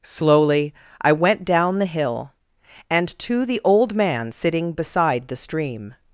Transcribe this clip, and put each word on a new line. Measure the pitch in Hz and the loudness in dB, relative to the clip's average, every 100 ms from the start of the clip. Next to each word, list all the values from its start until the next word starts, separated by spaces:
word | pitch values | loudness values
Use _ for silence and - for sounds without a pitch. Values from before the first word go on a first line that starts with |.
Slowly | - - 156 151 151 147 147 - - - | -4 0 4 4 4 2 -2 -8 -20 -2
I | 147 | 2
went | 151 180 214 | 4 2 0
down | 185 170 180 190 | 0 2 2 0
the | |
hill, | 190 160 139 117 135 _ _ _ _ - _ | -2 -2 -2 -4 -10 _ _ _ _ -20 _
and | 170 175 - | -2 -2 -6
to | - 240 | -4 -2
the | 247 240 | -2 -2
old | - 202 240 | 2 4 2
man | 214 196 120 113 | 0 -2 -2 -6
sitting | - 165 165 170 | -2 -2 0 -4
beside | 160 160 185 165 123 123 | -4 -4 0 0 0 -4
the | 127 | -8
stream. | - 160 147 113 104 120 _ | -6 -6 -6 -8 -14 -16 _